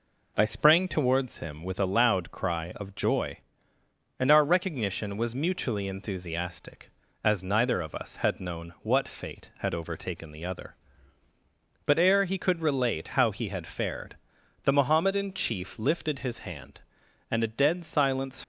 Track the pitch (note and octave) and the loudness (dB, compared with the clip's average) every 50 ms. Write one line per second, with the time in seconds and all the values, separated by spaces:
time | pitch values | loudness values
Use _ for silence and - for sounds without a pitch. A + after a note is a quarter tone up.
0 | _ _ _ _ _ _ _ G#2+ G#2+ - - - - D3+ D#3+ F3 F#3 F3+ - D#3+ | _ _ _ _ _ _ _ 0 0 0 0 4 6 6 6 6 2 0 0 0
1 | C3+ B2 C3 C3+ C3+ B2 - - - D#2+ D2 D#2 E2 F#2 F#2+ - G2 F#2 F#2+ A2+ | 2 4 2 2 0 -2 -6 -8 -6 -8 -8 -6 -6 -4 0 0 0 2 4 4
2 | B2 A#2+ G#2 F#2 E2+ - - - - F2+ E2+ E2 E2 F2 - - G2+ G2 G2 - | 4 4 4 2 0 -4 -8 -4 -2 0 0 0 -2 -6 -6 -8 -8 -8 -6 -2
3 | - A2 C3+ B2+ E2+ C#2+ C#2+ - _ _ _ _ _ _ _ _ _ _ _ _ | 0 0 2 0 -2 -4 -8 -12 _ _ _ _ _ _ _ _ _ _ _ _
4 | _ _ _ _ B2+ C3+ D3+ D3+ D3 C#3+ F3 F3+ - F#3+ D#3+ C3 G#2+ G2 - - | _ _ _ _ 4 6 6 6 6 4 2 0 0 -4 -2 -2 -2 -2 -2 -4
5 | A2 G2+ G2+ G#2 A#2 A#2 A2+ C3+ D3+ F3+ F3+ - - C3+ A2+ G2+ G2 G2 F#2+ G2 | -4 -4 -2 -2 -2 -2 -2 -2 -2 -2 -2 -2 -2 -2 -2 0 -2 -2 -4 -4
6 | - - F#2+ F2+ F2+ F2 E2 E2 F2 F2 - - - - - _ - - _ _ | -4 -4 -4 -4 -4 -4 -4 -4 -4 -4 -6 -10 -14 -14 -16 _ -20 -20 _ _
7 | _ _ _ _ - A2 G#2+ F#2 G2 F#2 G2+ A2 B2 B2+ A#2 F#2 D#2+ D#2 - - | _ _ _ _ 2 2 2 2 0 0 2 2 2 2 0 -2 -2 -4 -6 -8
8 | - - - - - A2 F#2+ - F#2+ F2+ E2+ E2 E2 E2+ - _ _ G#2+ B2 C3+ | -8 -8 -6 0 0 0 0 0 -4 -4 -4 -4 -8 -10 -12 _ _ 0 0 0
9 | - - - - - D#2+ - - - - _ - - G2 F2 E2+ E2 - E2 - | 0 -2 -10 -10 -10 -10 -10 -12 -16 -20 _ -4 -4 -2 -2 -2 -4 -4 -6 -6
10 | - F#2 F2 - - D#2 D2+ D#2 E2 F#2 F#2 - - - - _ _ - _ - | -4 -6 -6 -6 -8 -12 -10 -6 -6 -6 -6 -6 -8 -14 -16 _ _ -20 _ -20
11 | - _ _ _ _ _ _ _ _ _ _ _ _ _ _ _ _ - D3 D3 | -20 _ _ _ _ _ _ _ _ _ _ _ _ _ _ _ _ 2 4 4
12 | F3 F#3 G3 G3+ G3 E3 F#3+ F#3 - - F3 E3 D#3+ D#3 C#3 C3 B2 A#2+ F#2 D#2 | 6 4 4 4 2 0 -2 0 2 2 2 4 2 2 4 4 2 2 2 0
13 | - - - C3+ B2+ A2+ G2+ - A#2 G2 G2+ F2+ D#2+ - - - A2+ F#2 C#2+ A#1+ | -4 0 4 4 4 4 4 -2 -4 -2 -2 -4 -6 -6 -4 -2 -2 -2 -2 -4
14 | G1+ - - - _ _ _ _ _ _ _ _ _ C#3 C3+ C#3+ C3 B2+ D#3 D#3+ | -8 -12 -16 -20 _ _ _ _ _ _ _ _ _ 2 4 4 4 4 4 4
15 | F3 G3 F#3+ G3+ G3+ G3 F#3+ - - - A2+ F#2 F2 - - - G#2+ C3 E3+ - | 4 2 0 0 -4 -4 -6 -6 -4 -4 -4 -4 -6 -8 -8 -2 0 0 0 0
16 | - D#3+ C#3+ - - B2+ A2+ - - G#2 E2 C#2+ C2 - - - - _ _ _ | -2 -4 -4 -2 -4 -4 -4 -4 -8 -8 -8 -8 -10 -14 -18 -20 -20 _ _ _
17 | _ _ _ _ _ _ A2 A2+ A2+ A2 A2 - C#3 D3+ F3 F3+ E3 - - D3+ | _ _ _ _ _ _ 0 0 0 -2 0 2 2 2 2 0 -6 -2 0 2
18 | C#3 C3+ C3+ C3 C3+ C3+ - - - | 2 2 0 -2 -4 -4 -8 -10 -10